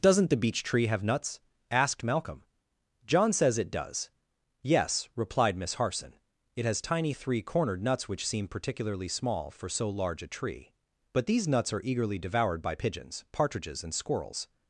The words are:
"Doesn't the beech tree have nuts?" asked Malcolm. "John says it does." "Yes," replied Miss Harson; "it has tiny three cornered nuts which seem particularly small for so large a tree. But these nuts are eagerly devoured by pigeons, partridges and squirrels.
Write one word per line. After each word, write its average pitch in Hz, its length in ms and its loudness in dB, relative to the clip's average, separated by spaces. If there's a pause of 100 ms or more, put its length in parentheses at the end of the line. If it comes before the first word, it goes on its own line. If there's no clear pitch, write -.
"Doesn't 190 300 6
the 143 60 6
beech 110 260 0
tree 117 240 2
have 107 160 0
nuts?" 117 380 -2 (280)
asked 131 340 2
Malcolm. 120 400 -2 (600)
"John 202 260 4
says 131 280 4
it 92 100 -2
does." - 400 -4 (540)
"Yes," 123 520 2
replied 113 400 2
Miss 90 200 -4
Harson; 95 400 -4 (400)
"it 120 100 -2
has 110 160 0
tiny 165 320 0
three 123 300 -2
cornered 107 420 0
nuts 127 240 0
which 98 180 -6
seem 101 220 -2
particularly 101 640 -4
small 90 400 -4
for - 180 -12
so 107 220 -2
large 92 320 -2
a 82 120 -12
tree. - 380 -8 (400)
But 123 160 2
these 214 220 2
nuts 127 240 2
are 107 100 -2
eagerly 113 380 0
devoured 92 420 0
by 82 140 -2
pigeons, 80 580 -6
partridges 90 500 -2
and 82 120 -8
squirrels. - 540 -6 (220)